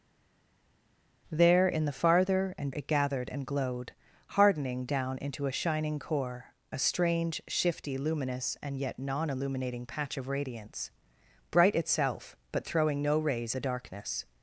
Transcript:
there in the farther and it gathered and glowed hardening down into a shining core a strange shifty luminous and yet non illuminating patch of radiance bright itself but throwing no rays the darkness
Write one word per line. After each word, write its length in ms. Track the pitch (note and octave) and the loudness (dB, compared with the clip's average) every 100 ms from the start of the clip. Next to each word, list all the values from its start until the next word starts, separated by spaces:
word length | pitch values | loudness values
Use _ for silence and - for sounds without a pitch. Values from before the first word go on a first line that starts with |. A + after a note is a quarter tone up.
| _ _ _ _ _ _ _ _ _ _ _ _ - | _ _ _ _ _ _ _ _ _ _ _ _ -6
there 360 | D#3 E3+ F3+ F#3 | 4 6 8 4
in 180 | D#3 D3+ | 2 -2
the 60 | |
farther 600 | - E3+ F3 F#3 F#3+ F#3+ - | 2 4 4 4 0 -2 -4
and 140 | C#3+ | -6
it 140 | - - | -6 -2
gathered 400 | D3 C#3+ C3 B2 | 0 2 -2 -4
and 180 | C#3+ C3+ | -6 -2
glowed 460 | C#3+ C3 B2 B2 - _ _ _ | 0 0 -2 -8 -14 _ _ _
hardening 560 | - G3+ D#3 C3+ B2+ | 6 6 6 -2 -2
down 340 | B2 C#3 C3 C3 | -2 -2 0 -2
into 280 | C#3+ C3+ C#3 | -4 -2 -4
a 60 | |
shining 480 | - F3 D#3 D#3 D3+ | -2 -2 0 -2 -4
core 460 | - D3+ B2+ B2 - _ _ | -2 -2 -2 -8 -14 _ _
a 60 | C#3 | -4
strange 640 | - - F3 E3 E3 - - | -2 2 2 2 0 -4 -6
shifty 500 | - F3 - - C3 | 0 0 0 -4 -2
luminous 600 | D3 D#3 C3 B2+ - - | 0 0 -2 -4 -6 -6
and 180 | C#3+ C#3 | -6 -4
yet 200 | C3 - | -4 -4
non 320 | C#3 C#3 D#3+ | -4 -2 -2
illuminating 560 | C3 C#3 C3 B2+ A#2+ A#2+ | -2 -2 -2 -4 -4 -8
patch 300 | - C#3 - | -6 -6 -6
of 100 | B2+ | -4
radiance 640 | C#3 C3+ A#2 G#2 - - _ _ _ _ _ _ | -4 -4 -8 -12 -10 -12 _ _ _ _ _ _
bright 260 | F3 F#3 F#3 | 6 6 4
itself 580 | - - C3+ G#2 - - _ | 0 0 0 -2 -10 -20 _
but 140 | C#3 | -6
throwing 360 | - E3 D#3 C#3+ | 0 2 2 2
no 180 | C#3+ D#3 | 2 2
rays 360 | D#3 A#2+ A2+ | 2 -2 -2
the 100 | C3 | -2
darkness 640 | C3 B2 - G2 - - - _ | -2 -4 -6 -12 -8 -8 -10 _